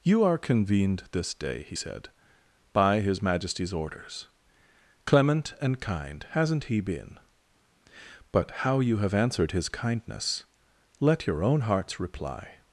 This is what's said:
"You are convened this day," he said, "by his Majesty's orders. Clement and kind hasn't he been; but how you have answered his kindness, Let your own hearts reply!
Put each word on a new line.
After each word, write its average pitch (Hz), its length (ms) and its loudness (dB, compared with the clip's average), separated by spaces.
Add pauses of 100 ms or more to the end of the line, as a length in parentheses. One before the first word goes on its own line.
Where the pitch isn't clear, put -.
"You 214 200 6
are 175 140 4
convened 101 720 2
this 87 220 -4
day," 67 300 -8
he - 140 -12
said, - 360 -10 (640)
"by 101 280 4
his 98 200 2
Majesty's 92 520 0
orders. - 560 -8 (800)
Clement 147 540 4
and 131 200 0
kind 73 500 -6
hasn't 160 340 0
he 110 160 0
been; 82 380 -8 (1120)
but 92 200 0 (120)
how 135 160 0
you 120 200 2
have 101 160 0
answered 104 360 2
his 90 180 -2
kindness, - 760 -6 (560)
Let 151 260 2
your 80 160 0
own 135 200 2
hearts 101 360 -2
reply! - 600 -10 (140)